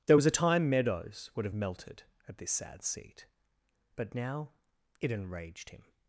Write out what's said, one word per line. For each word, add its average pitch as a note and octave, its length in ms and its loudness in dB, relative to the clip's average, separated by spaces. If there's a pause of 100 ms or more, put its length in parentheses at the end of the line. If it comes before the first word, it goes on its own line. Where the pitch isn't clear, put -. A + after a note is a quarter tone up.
There D3+ 100 10
was C#3 100 8
a D#3 60 8
time E3+ 380 4
Meadows A#2 640 -2
would A2 120 -4
have G2+ 100 -4
melted G2 500 -6 (240)
at F#2 100 -14
this F2 140 -8
sad - 320 -6
seat, - 440 -10 (680)
but A2+ 180 -6
now C3 380 -6 (500)
it C3 100 -2
enraged F2+ 580 -8
him. - 140 -20 (260)